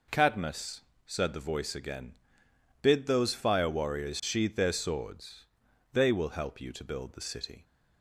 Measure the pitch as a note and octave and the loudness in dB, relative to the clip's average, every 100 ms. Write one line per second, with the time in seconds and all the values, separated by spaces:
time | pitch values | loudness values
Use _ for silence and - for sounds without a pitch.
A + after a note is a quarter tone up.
0 | _ - D3 A2 D#2+ - - - _ _ | _ 4 4 4 -4 -4 -10 -12 _ _
1 | - - F2 D2 C#2+ D2+ C#2 C#2+ C2+ C2+ | -10 0 0 0 -2 -2 -2 -6 -8 -8
2 | B1 - _ _ _ _ _ _ C#3 D3 | -10 -18 _ _ _ _ _ _ 4 4
3 | C3+ B2+ A#2+ - A#2 G2 E2+ D#2 D2+ D2 | 4 2 2 0 2 4 4 0 -2 -2
4 | C#2+ D2 - A#2 A2 G#2 F#2 E2+ - D2+ | -4 -6 -2 0 0 2 0 2 -2 -4
5 | G#1+ G1+ - - _ _ _ _ _ B2+ | -6 -12 -18 -20 _ _ _ _ _ 4
6 | C3 G2+ D2+ E2+ C#2+ - B1+ - C2+ C#2 | 4 4 0 -2 -6 -8 -12 -12 -8 -8
7 | C2 - - - - - _ _ _ _ | -8 -10 -10 -10 -12 -14 _ _ _ _